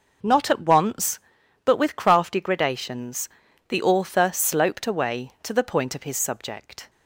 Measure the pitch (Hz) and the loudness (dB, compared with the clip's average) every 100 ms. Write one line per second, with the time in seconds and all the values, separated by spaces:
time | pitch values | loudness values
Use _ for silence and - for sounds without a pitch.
0 | _ _ 208 269 - - 165 160 202 - | _ _ 2 2 2 -2 4 4 4 -2
1 | - - _ _ _ _ - 214 302 - | -4 -6 _ _ _ _ 0 2 2 2
2 | 202 175 170 190 175 185 147 131 - 123 | 4 4 4 -4 -2 0 0 -2 -8 -8
3 | 123 123 - _ _ _ _ 185 - 185 | -8 -8 -10 _ _ _ _ 0 2 2
4 | 185 190 180 - - 156 156 - - 180 | 2 0 0 0 -2 2 0 0 -6 -2
5 | 123 120 131 _ - 226 247 160 131 139 | -2 -4 -10 _ -4 -2 0 -2 -2 -8
6 | 147 131 - 117 - 107 _ - - _ | -8 -6 -6 -6 -10 -14 _ -20 -20 _